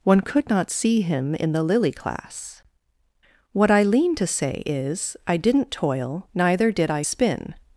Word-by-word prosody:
One 195 0 +6
could 290 +8 -1
not 190 -6 0
see 230 -1 +2
him 150 -5 -2
in 160 0 -2
the 160 +1 0
lily 195 +9 +2
class. - - -10 0.9
'What 210 +1 +4
I 205 -1 +6
lean 275 +12 +3
to 195 - -1
say 160 -6 -2
is, 145 +4 -4
I 175 -2 +1
didn't 245 +9 +1
toil, 140 +3 -4
neither 180 +5 +3
did 165 -6 0
I 150 -1 -2
spin. 155 - -2
180 Hz, 170 wpm, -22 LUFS, 155-220 Hz, 0.9 s, One